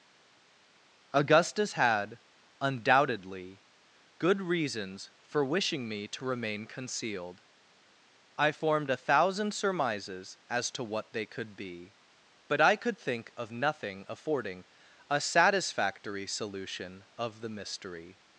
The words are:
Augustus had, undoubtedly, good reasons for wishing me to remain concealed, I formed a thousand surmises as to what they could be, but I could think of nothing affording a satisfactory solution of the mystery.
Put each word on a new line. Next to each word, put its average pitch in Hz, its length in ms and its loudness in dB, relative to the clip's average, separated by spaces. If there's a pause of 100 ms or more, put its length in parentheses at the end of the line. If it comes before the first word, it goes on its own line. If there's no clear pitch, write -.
(1120)
Augustus 156 600 4
had, 113 460 2 (420)
undoubtedly, 110 1000 2 (560)
good 190 220 2
reasons 123 720 -4 (100)
for 147 240 -2
wishing 135 440 -2
me 104 180 -6
to - 180 -10
remain 113 420 -4
concealed, 101 760 -8 (960)
I 151 140 4
formed 151 400 0
a 123 60 2
thousand 190 580 4
surmises 107 840 -2 (140)
as 120 200 0
to 135 120 -8
what 107 280 -4
they 110 140 -4
could 110 300 -10
be, 90 400 -12 (520)
but 147 140 2
I 185 140 8
could 226 220 -4
think 117 380 -6
of 113 160 -8
nothing 117 560 -4
affording 107 580 -4 (440)
a 147 100 2
satisfactory 113 1080 2
solution 95 760 -8 (120)
of 110 240 -8
the 117 80 -8
mystery. 92 680 -12 (200)